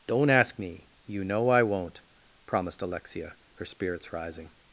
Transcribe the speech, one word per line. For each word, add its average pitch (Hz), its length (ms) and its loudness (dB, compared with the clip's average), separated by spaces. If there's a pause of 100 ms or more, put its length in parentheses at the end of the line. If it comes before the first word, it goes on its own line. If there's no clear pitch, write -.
"Don't 135 220 4
ask 127 300 4
me. 85 280 -10 (180)
You 101 180 -4
know 104 260 2
I 123 140 6
won't," 95 380 -2 (460)
promised 92 360 -2
Alexia, 85 520 -8 (200)
her - 100 -10
spirits - 480 -8
rising. 80 380 -10 (220)